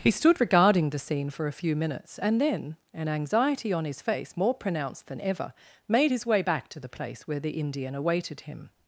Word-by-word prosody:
He - - +7
stood 315 +7 +5
regarding 180 - +6
the 145 - -4
scene 140 0 -3
for 150 +1 -4
a - - -5
few 160 0 -2
minutes 155 -3 -5
and 220 +5 +2
then, 160 - -1 0.2
an 160 -1 -5
anxiety 220 - +1
on 165 -2 -1
his 145 -2 -6
face - - -3
more 215 +8 +2
pronounced 160 - -5
than - - -9
ever, 190 -2 -4 0.4
made 260 +6 +5
his 245 -2 -1
way 215 -4 +4
back 170 -7 -1
to 155 - -12
the 125 - -11
place 125 - -10
where 150 -1 -2
the 155 +1 -4
Indian 140 -3 -5
awaited 165 0 -2
him. 150 -1 -14
160 Hz, 215 wpm, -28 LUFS, 145-210 Hz, 0.4 s, He